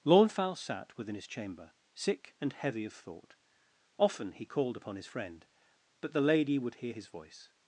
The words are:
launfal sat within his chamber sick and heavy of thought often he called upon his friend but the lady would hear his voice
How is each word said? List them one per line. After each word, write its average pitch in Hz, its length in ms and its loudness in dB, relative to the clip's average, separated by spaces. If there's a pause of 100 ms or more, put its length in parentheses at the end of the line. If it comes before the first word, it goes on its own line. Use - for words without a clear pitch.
launfal 185 520 6
sat - 400 -10
within 104 180 -6
his 98 120 -12
chamber 87 460 -10 (200)
sick - 480 -4
and 147 120 -2
heavy 113 320 -4
of 107 80 -10
thought - 420 -18 (640)
often 202 340 2
he 120 120 -12
called 127 300 -2
upon 104 200 -10
his 98 100 -10
friend 87 400 -10 (540)
but 156 120 -6
the 156 100 2
lady 147 360 4
would 120 180 -4
hear 120 180 -8
his 110 180 -12
voice - 420 -16 (160)